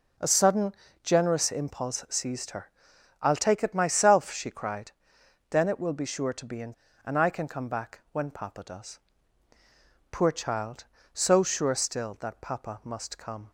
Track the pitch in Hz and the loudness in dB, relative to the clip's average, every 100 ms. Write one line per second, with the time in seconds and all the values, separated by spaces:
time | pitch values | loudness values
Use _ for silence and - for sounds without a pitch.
0 | _ _ - - 196 202 202 - - _ | _ _ 0 4 6 4 -2 -4 -20 _
1 | - 170 175 160 - - 143 - 127 - | 2 4 4 2 0 -2 -6 -6 -6 -6
2 | - - 127 123 - - - _ _ _ | -6 -6 -4 -6 -8 -10 -14 _ _ _
3 | _ _ 143 151 - 214 226 185 175 - | _ _ 0 2 2 2 0 0 0 6
4 | 208 196 - - - - 110 104 98 _ | 8 8 4 -10 -10 -8 -8 -8 -12 _
5 | _ _ _ _ _ 156 175 196 175 143 | _ _ _ _ _ 2 2 0 -2 -4
6 | 139 - 135 123 120 120 117 - _ _ | -6 -2 -4 -4 -10 -10 -10 -14 _ _
7 | - 143 170 - 156 135 123 117 113 - | -2 2 2 2 -8 -6 -6 -6 -6 -20
8 | _ 151 143 - 101 - - 92 - - | _ -6 -6 -8 -12 -12 -14 -14 -16 -20
9 | _ _ _ _ _ _ _ _ _ _ | _ _ _ _ _ _ _ _ _ _
10 | _ - 170 - - 110 110 123 - _ | _ 0 0 2 -4 -4 -6 -12 -20 _
11 | _ - - 185 185 - 143 127 - 127 | _ -6 4 6 6 0 0 0 -2 -4
12 | 110 101 113 - - 127 - 104 117 113 | -8 -8 -10 -10 -8 -8 -8 -12 -10 -10
13 | - - - 110 104 | -10 -12 -12 -12 -12